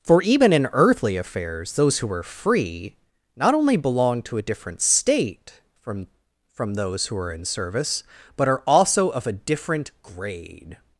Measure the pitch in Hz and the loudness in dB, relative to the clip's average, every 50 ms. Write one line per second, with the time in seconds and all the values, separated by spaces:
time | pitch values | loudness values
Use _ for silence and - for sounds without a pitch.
0 | _ - 165 180 185 208 262 285 269 208 170 147 135 - - 127 170 240 254 - | _ 6 6 6 6 4 4 6 6 6 6 4 2 2 2 4 4 4 4 2
1 | - 107 95 90 92 - - 98 87 82 82 82 85 - - - 147 143 131 - | 0 -2 -2 -2 -6 -6 -6 -8 -6 -6 -8 -8 -10 -6 0 2 2 2 2 0
2 | 123 107 92 87 85 - - - - 196 240 196 117 85 82 85 90 104 _ _ | -4 -6 -6 -8 -8 -12 -16 -6 -2 0 0 0 0 -4 -8 -12 -14 -14 _ _
3 | _ _ _ _ _ _ _ 117 143 220 294 311 302 277 254 175 139 135 123 123 | _ _ _ _ _ _ _ 0 2 2 4 4 4 2 2 2 2 0 2 2
4 | 123 123 120 120 - - 117 110 104 - 104 - - 90 87 - - - - - | 2 2 2 -2 -4 -4 -6 -6 -4 -4 -6 -6 -8 -14 -8 -4 0 0 0 2
5 | - 247 285 285 160 104 - _ _ - - _ _ _ _ _ _ 117 104 98 | 2 2 2 2 0 -4 -6 _ _ -20 -20 _ _ _ _ _ _ -8 -8 -8
6 | 92 _ _ _ _ _ _ _ _ _ _ - 120 104 101 101 101 92 92 98 | -8 _ _ _ _ _ _ _ _ _ _ -8 -6 -4 -4 -4 -4 -4 -4 -4
7 | - - 110 98 90 87 82 82 90 - - - 92 87 95 123 151 - - - | -6 -6 -6 -6 -6 -6 -8 -8 -8 -8 -6 -6 -6 -4 -4 -4 -4 -4 -6 -8
8 | - _ - - - - _ - 139 131 131 - _ - 143 170 196 - - 202 | -8 _ -20 -20 -20 -16 _ -2 0 0 0 0 _ 4 4 4 6 4 2 0
9 | 190 175 - 127 - 120 101 101 _ - 151 147 - - 165 151 143 - _ _ | 0 0 -2 -4 -6 -6 -8 -6 _ -4 -4 -2 -2 -4 -4 -4 -4 -10 _ _
10 | _ - 92 87 95 104 92 87 82 82 85 - - - - _ _ _ _ | _ -18 -12 -10 -8 -8 -8 -10 -12 -16 -18 -18 -18 -18 -20 _ _ _ _